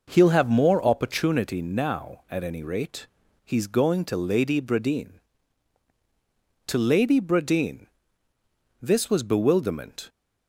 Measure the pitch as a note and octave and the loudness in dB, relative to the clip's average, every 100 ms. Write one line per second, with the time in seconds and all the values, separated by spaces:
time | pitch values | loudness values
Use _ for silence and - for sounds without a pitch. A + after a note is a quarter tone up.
0 | _ - F3 E3 B2+ A#2 D3+ F#3+ A#2+ A#2 | _ 4 6 6 4 4 4 4 2 0
1 | - - D#3+ D3+ G2 F2+ E2+ G2+ D3+ F2+ | -2 -2 0 0 -2 -4 -4 -4 -4 -6
2 | - - _ F#2 F2 E2 D2+ F#2 D3 - | -10 -20 _ -8 -6 -8 -6 -6 -6 -12
3 | - _ _ _ _ A#2+ G2+ B2 D3+ F3+ | -18 _ _ _ _ -4 0 0 0 0
4 | E3+ F#2+ F2+ G#2+ C3 D3 B2 A#2 A#2+ D3 | -4 -4 0 0 0 -2 0 -2 0 -4
5 | - - _ _ _ _ _ _ _ _ | -8 -20 _ _ _ _ _ _ _ _
6 | _ _ _ _ _ _ - C3 A#2 E3 | _ _ _ _ _ _ -6 -2 2 2
7 | A#3+ C#4 F3 F3 D3+ E3 G#2+ C2 - _ | 2 0 2 -2 0 -2 -2 -8 -20 _
8 | _ _ _ _ _ _ _ _ B2 A3+ | _ _ _ _ _ _ _ _ -2 -2
9 | - F#3+ A2 G#2+ A2+ F#3 A2+ D#2 A#1+ - | 0 -2 0 2 4 2 0 -6 -10 -16
10 | - _ _ _ | -20 _ _ _